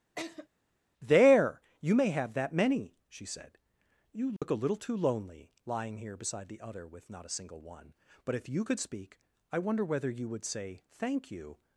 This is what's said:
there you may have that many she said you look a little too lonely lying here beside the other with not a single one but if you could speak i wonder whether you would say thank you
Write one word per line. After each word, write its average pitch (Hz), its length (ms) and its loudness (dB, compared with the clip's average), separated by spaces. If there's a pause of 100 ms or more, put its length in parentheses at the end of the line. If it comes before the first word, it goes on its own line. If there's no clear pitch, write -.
(1000)
there 180 600 8 (200)
you 160 140 2
may 254 160 4
have 127 240 -2
that 135 180 -2
many 185 440 0 (120)
she - 160 -14
said - 340 -12 (540)
you 254 180 -2
look - 200 -4
a 151 40 4
little 131 220 0
too 226 200 -4
lonely 104 560 -2 (140)
lying 113 320 -4
here 107 180 -10
beside 98 320 -8
the 107 120 -14
other 101 260 -12
with 85 240 -18
not 87 160 -14
a 82 40 -18
single 85 300 -10
one 78 320 -18 (320)
but 123 100 -2
if 120 140 -6
you 156 160 -2
could 226 180 -2
speak - 400 -10 (320)
i 165 80 -2
wonder 214 260 -2
whether 139 260 -2
you 120 180 -6
would 110 160 -6
say 98 440 -8
thank 262 420 -4
you 76 260 -10 (200)